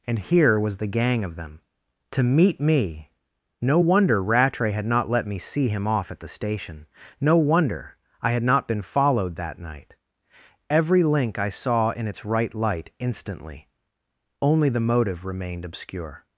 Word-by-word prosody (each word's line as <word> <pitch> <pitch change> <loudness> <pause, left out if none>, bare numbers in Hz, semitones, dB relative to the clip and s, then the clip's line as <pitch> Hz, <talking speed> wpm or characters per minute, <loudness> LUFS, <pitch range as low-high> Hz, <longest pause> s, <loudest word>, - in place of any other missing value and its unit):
And 120 -2 -2
here 140 - +4
was 105 -2 -2
the 105 - -4
gang 115 +2 0
of 85 -4 -8
them, 80 -2 -13 0.5
to 130 - +1
meet 160 +9 +4
me! 100 - 0 0.5
No 140 +7 +3
wonder 175 - +4
Rattray 120 +1 +2
had 105 +1 -4
not 120 -1 +1
let 120 -2 0
me 100 -1 -5
see 130 - -1
him 105 -1 -3
off 110 -4 -1
at - - -12
the - - -12
station; 85 -8 -7 0.3
no 155 +4 +4
wonder 150 - +1 0.3
I 115 - +1
had 120 -1 0
not 125 +2 +2
been 105 -3 -2
followed 115 -6 +1
that 85 -1 -8
night. 80 -4 -15 0.7
Every 165 +4 +4
link 145 -9 0
I 100 +1 -1
saw 115 +2 0
in 115 -2 -6
its 105 +2 -8
right 115 +1 -1
light 110 -7 -3
instantly. 90 - -7 0.7
Only 150 +1 +3
the 120 -2 -1
motive 115 -6 0
remained 90 -2 -7
obscure. 85 -3 -10
115 Hz, 170 wpm, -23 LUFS, 95-135 Hz, 0.7 s, here